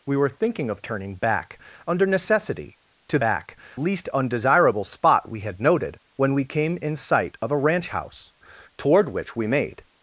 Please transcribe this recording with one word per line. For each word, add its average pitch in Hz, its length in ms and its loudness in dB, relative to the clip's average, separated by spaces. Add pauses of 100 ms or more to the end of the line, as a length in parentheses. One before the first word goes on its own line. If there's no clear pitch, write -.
We 139 100 0
were 139 120 2
thinking 165 420 -2
of 101 100 -6
turning 98 360 -8
back 107 440 -2 (240)
under 180 220 2
necessity 190 720 -2 (280)
to 156 120 0
back 117 440 0 (140)
least 175 360 -4
undesirable 127 760 2
spot - 460 2
we 110 100 -8
had 95 180 -8
noted 120 400 2 (180)
when 135 180 2
we 139 100 0
came 156 380 -2
in 151 140 -4
sight 110 440 -2
of 117 100 -4
a 147 60 0
ranch 160 320 0
house, - 460 -10 (420)
toward 165 320 4
which 90 260 -6
we 113 120 -2
made. 113 400 -2 (160)